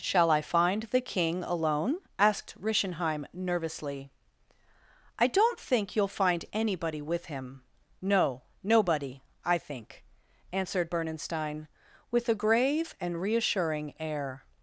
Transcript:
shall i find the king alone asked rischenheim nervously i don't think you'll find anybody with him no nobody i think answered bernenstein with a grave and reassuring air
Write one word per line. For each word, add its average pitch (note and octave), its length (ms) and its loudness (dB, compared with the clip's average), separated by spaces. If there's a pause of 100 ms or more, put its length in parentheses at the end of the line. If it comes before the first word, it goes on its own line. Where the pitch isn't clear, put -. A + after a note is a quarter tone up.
shall E3+ 280 4
i D3+ 100 4
find F3 480 2
the B3+ 100 2
king F3+ 440 -2
alone E3 560 0 (180)
asked - 420 2
rischenheim E3+ 760 -2
nervously D#3+ 760 -4 (1080)
i B3+ 80 4
don't G4 320 2
think G#3+ 360 0
you'll G3+ 120 2
find F3+ 460 0
anybody F3 500 -2
with E3+ 220 -2
him C3+ 380 -8 (380)
no F3+ 420 2 (200)
nobody E3 600 2 (220)
i F3 140 4
think - 460 -10 (480)
answered F#3 360 0
bernenstein D#3 760 -4 (460)
with A#3+ 160 2
a A3+ 80 2
grave B3+ 640 2
and F3 200 -2
reassuring F3 760 0
air C#3+ 460 -6 (180)